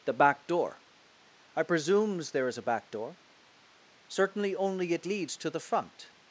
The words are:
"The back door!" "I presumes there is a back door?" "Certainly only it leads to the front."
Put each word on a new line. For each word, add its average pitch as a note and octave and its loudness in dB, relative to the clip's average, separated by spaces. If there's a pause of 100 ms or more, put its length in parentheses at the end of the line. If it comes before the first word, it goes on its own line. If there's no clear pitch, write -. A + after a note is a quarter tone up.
"The C3+ -2
back C#3 4
door!" E3 -2 (720)
"I D#3+ 0
presumes F3 2
there C3+ 2
is A#2+ -2
a A#2+ -8
back A2+ -2
door?" A#2 -8 (880)
"Certainly G3 -2
only F#3 -2
it E3+ -2
leads F3+ -4
to - -6
the D#3+ -6
front." - -4 (180)